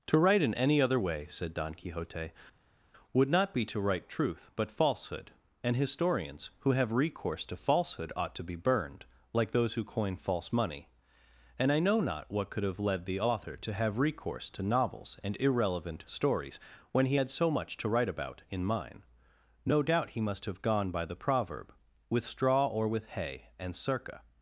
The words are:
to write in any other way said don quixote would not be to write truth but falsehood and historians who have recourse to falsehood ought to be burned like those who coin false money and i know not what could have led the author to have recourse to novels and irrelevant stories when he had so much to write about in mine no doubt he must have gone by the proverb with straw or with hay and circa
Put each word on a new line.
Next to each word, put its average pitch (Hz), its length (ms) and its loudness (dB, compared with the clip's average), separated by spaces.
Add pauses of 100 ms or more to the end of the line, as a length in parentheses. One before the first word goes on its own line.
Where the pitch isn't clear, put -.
to 156 100 4
write 190 240 6
in 123 140 2
any 143 260 4
other 127 180 4
way 78 300 -2
said 85 240 -2
don 80 200 -4
quixote 82 580 -6 (800)
would 135 160 4
not 185 240 2
be 120 120 0
to 110 140 -4
write 98 300 0
truth - 460 -2
but 107 160 -2
falsehood - 600 -2 (320)
and 123 120 2
historians 131 760 -2 (100)
who 135 120 2
have 127 200 2
recourse 120 560 0
to 92 100 -8
falsehood 143 580 0
ought 87 200 -4
to 95 80 -4
be 85 120 -4
burned 85 500 0 (280)
like 113 180 2
those 120 220 2
who 113 100 -2
coin 101 320 -2
false 90 380 -2
money 90 360 -2 (680)
and 135 120 4
i 147 80 2
know 202 200 2
not 90 300 -2
what 101 200 -2
could - 140 -2
have 95 160 -2
led 95 260 0
the 95 140 -2
author 107 380 -2
to - 160 -4
have 107 260 0
recourse 139 520 -2
to - 120 -6
novels 113 600 -2
and 101 140 -2
irrelevant 92 720 0
stories 87 520 -2 (320)
when 131 160 2
he 135 80 0
had 135 180 2
so 170 180 0
much - 280 -2
to - 120 -2
write 117 200 2
about 71 400 -6
in 90 160 -2
mine 98 380 -2 (640)
no 151 160 4
doubt 156 300 0
he 117 100 -4
must 104 240 -2
have 95 160 -6
gone 104 300 2
by 85 140 0
the 85 100 -6
proverb 90 580 -2 (360)
with 117 180 0
straw 135 400 2
or 110 220 0
with 110 220 -2
hay 71 360 -6 (100)
and 90 200 -6
circa - 460 -4 (180)